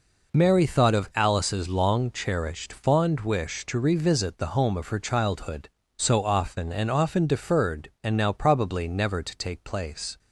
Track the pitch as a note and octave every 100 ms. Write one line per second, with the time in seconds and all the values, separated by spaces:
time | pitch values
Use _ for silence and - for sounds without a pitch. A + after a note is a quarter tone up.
0 | _ _ _ D3 F3+ F#3 D3+ - A#2+ G#2+
1 | F#2 - G#2+ G#2 - G2 E2+ F#2 F#2+ A2+
2 | B2 - - F2+ D#2+ E2+ - - - D3+
3 | E3+ D3 G#2 G2+ D#2+ - - A#2+ C#3 E3+
4 | D#3+ D3 F#2 - E2+ A2 B2 F#2 E2 G#2+
5 | - B2 G#2+ F#2 - D#2 - _ _ -
6 | - A2+ G#2 G2+ F2 - E2+ F#2 A2 C3+
7 | D#3+ F#3 D#3 C3+ - E3+ F#2+ D#2 - _
8 | A2 A2 G#2 G2 D3+ C#3 G2 F2+ E2+ F#2
9 | G#2+ F2+ - - F#2 F2 - G2+ E2 D2+
10 | - - _